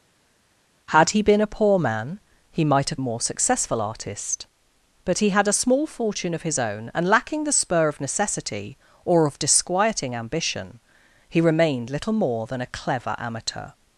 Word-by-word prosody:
Had 155 Hz, +1 st, +6 dB
he 215 Hz, 0 st, +2 dB
been 210 Hz, 0 st, +5 dB
a 215 Hz, -, +3 dB
poor 210 Hz, -2 st, +2 dB
man 145 Hz, -, -3 dB, 0.3 s
he 165 Hz, -, -1 dB
might 140 Hz, -2 st, +2 dB
have 155 Hz, -4 st, -7 dB
a -, -, -29 dB
more 120 Hz, -3 st, -5 dB
successful 250 Hz, -, +1 dB
artist. -, -, -6 dB, 0.6 s
But 180 Hz, -2 st, -1 dB
he 210 Hz, -1 st, +3 dB
had 205 Hz, +1 st, +3 dB
a 205 Hz, -, +2 dB
small 255 Hz, +8 st, +3 dB
fortune 205 Hz, -, -4 dB
of 160 Hz, -, -7 dB
his 160 Hz, -5 st, -1 dB
own 110 Hz, -1 st, -5 dB
and, 165 Hz, +2 st, -1 dB
lacking 305 Hz, +8 st, +2 dB
the 295 Hz, -, -3 dB
spur 165 Hz, -, +3 dB
of 150 Hz, -, -6 dB
necessity, 140 Hz, -, -4 dB, 0.3 s
or 170 Hz, -3 st, +4 dB
of 145 Hz, -, -6 dB
disquieting 180 Hz, -, +3 dB
ambition, 115 Hz, -, -5 dB, 0.5 s
he 165 Hz, -, +1 dB
remained 160 Hz, -7 st, +2 dB
little 150 Hz, +10 st, -4 dB
more 120 Hz, -, -1 dB
than 130 Hz, 0 st, -7 dB
a -, -, -5 dB
clever -, -, -5 dB
amateur. 115 Hz, -2 st, -7 dB
160 Hz, 170 wpm, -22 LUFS, 130-205 Hz, 0.6 s, Had